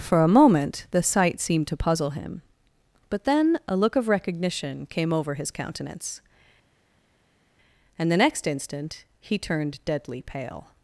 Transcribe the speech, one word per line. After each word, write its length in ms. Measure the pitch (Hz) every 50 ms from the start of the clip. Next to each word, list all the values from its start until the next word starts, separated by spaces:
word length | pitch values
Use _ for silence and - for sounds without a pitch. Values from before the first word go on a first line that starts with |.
For 220 | - - 185 165 160
a 40 |
moment 600 | 165 196 254 302 269 180 151 143 151 - - - -
the 140 | - 180 170
sight 360 | - - 202 180 175 - -
seemed 280 | - - 170 160 151
to 100 | - 165
puzzle 320 | - - 170 165 165 151 143
him; 320 | 139 - - - - 180 _ _ _ _ _ _ _ _ _ _ _ _ _ _
but 140 | 208 202 _
then 340 | 269 285 302 311 320 330 - _
a 80 | - 190
look 200 | 190 202 226 -
of 120 | 269 233
recognition 800 | 220 208 185 - 196 175 165 180 180 - - - 139 135 139 143
came 260 | - - 165 165 165 165
over 220 | 160 147 151 143
his 160 | 135 139 -
countenance; 720 | - - 139 - - - 143 - - 165 - - - - _ _ _ _ _ _ _ _ _ _ _ _ _ _ _ _ _ _ _ _ _ _ _ _ _ _ _ _ _ _ _ _ _ _ _ -
and 140 | 165 165
the 60 | 170 180
next 280 | 240 311 - - -
instant 600 | 160 143 139 - - - 143 147 156 - - - _ _ _
he 200 | _ - 214 196
turned 420 | - - 170 156 151 147 139 - _
deadly 340 | - 156 143 - - 123 127
pale. 500 | - - - 139 127 123 160 - - - _ _